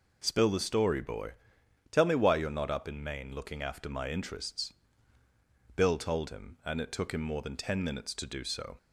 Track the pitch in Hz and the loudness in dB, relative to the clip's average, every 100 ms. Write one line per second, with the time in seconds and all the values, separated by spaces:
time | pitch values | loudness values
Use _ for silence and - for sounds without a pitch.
0 | _ _ - - 113 95 - 110 104 71 | _ _ 0 6 6 4 2 4 4 2
1 | 62 55 55 - _ _ _ _ _ - | -2 -6 -6 -12 _ _ _ _ _ 4
2 | 170 151 101 80 76 76 71 71 - 73 | 4 6 6 6 2 -2 -2 -2 -4 -6
3 | 73 71 67 69 - 73 69 - 76 67 | -6 -6 -6 -8 -8 -6 -6 -6 -6 -4
4 | 65 82 - - - - - _ _ _ | -2 -4 -4 -8 -8 -8 -10 _ _ _
5 | _ _ _ _ _ _ - - 92 82 | _ _ _ _ _ _ -10 4 4 4
6 | - 82 78 52 50 - 80 80 - - | 0 0 -2 -10 -14 -10 -4 -4 -4 -4
7 | 87 82 78 76 71 67 - 95 87 69 | -4 -2 -2 -4 -4 -6 -2 -2 -2 -4
8 | - - 67 67 64 - - 50 _ | -8 -8 -8 -8 -6 -8 -8 -14 _